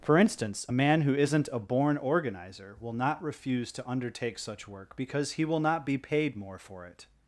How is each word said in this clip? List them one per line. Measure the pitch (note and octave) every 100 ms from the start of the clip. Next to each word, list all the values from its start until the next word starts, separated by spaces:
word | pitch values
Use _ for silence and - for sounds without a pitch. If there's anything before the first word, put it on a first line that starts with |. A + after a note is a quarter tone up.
For | - D#3
instance | A3 - A2 G2 -
a |
man | B2 C#3+ D#3+
who | C#3
isn't | C#3 C#3+ D3+ C#3+
a | A#2+
born | G2 B2+ D3 D3
organizer | C#3 E3+ C3+ F#2+ F2+ F#2 G2 G#2+
will | A#2
not | A#2 C3+ D3+
refuse | D#3 - C3+ B2+ A#2
to | - B2
undertake | B2+ A#2+ - A#2 A2
such | - G#2 -
work | G2 G2
because | - B2+ C#3+ C#3
he | -
will | D#3 D#3+
not | D3+ E3
be | C#3 C#3
paid | - D3+ D3+ G2+
more | F#2+ F#2
for | - F#2
it. | F2 - - _